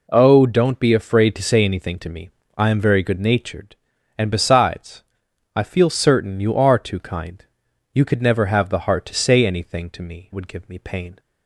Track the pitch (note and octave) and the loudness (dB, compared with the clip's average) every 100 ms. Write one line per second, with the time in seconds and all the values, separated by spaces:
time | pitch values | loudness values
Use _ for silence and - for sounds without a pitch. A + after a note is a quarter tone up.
0 | _ A#2 C3 C#3 C3 A#2 B2 B2+ A#2 A2 | _ 4 6 6 4 2 -2 0 2 0
1 | - A2+ A2 - - A2+ G2+ F#2 F2 F2+ | 2 2 2 0 0 0 2 -2 -6 -10
2 | E2 E2 F2+ _ _ - G#2+ G#2+ G#2 G2 | -10 -12 -16 _ _ -4 -2 0 2 2
3 | F#2 F#2 G#2 A#2+ - - - _ _ _ | 0 -4 0 -2 -4 -16 -20 _ _ _
4 | _ - G#2+ G#2 - C3 G#2+ - - - | _ -6 -4 -2 2 4 2 -4 -16 -20
5 | _ _ _ _ _ G#2+ G#2 F3+ E3+ - | _ _ _ _ _ -8 -4 0 0 2
6 | D#3 B2+ G2 F#2+ G2+ A2+ C3+ B2 - F#2 | 2 2 -2 -6 -4 0 2 2 -2 -10
7 | - F2 F2 F#2 _ _ _ _ _ C3 | -8 -10 -10 -16 _ _ _ _ _ -2
8 | C#3 A#2+ A#2+ A2+ G2 G#2+ F#2 F#2 - E2+ | 0 0 0 0 0 0 0 -4 -2 -2
9 | - - - B2+ A2 F2+ E2+ F2 E2+ - | -4 -6 2 2 2 -2 -8 -10 -10 -14
10 | F2 E2+ G2 G2 F#2 F2+ - F#2 - F#2+ | -14 -16 -14 -14 -12 -16 -14 -18 -10 -10
11 | F2 F#2 _ _ | -10 -18 _ _